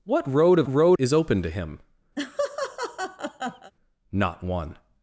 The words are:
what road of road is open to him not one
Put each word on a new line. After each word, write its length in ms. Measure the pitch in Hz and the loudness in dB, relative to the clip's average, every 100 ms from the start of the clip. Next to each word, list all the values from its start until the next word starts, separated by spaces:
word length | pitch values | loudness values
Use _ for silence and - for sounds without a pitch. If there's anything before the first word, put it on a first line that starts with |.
what 240 | - 277 143 | 0 -2 0
road 300 | 135 175 175 | 4 6 6
of 100 | 135 | 4
road 300 | 135 170 185 | 4 4 4
is 140 | 127 | 4
open 300 | 156 160 104 | 2 2 0
to 80 | 85 | 0
him 300 | 92 82 71 _ _ _ - 277 - 571 - 539 - 494 - 370 370 - _ 254 - - _ _ _ _ | -6 -10 -12 _ _ _ -10 -8 -6 -6 -6 -10 -8 -10 -8 -12 -10 -14 _ -12 -12 -20 _ _ _ _
not 320 | 98 92 85 | -4 -4 -4
one 340 | 92 90 78 - _ _ | -6 -6 -6 -14 _ _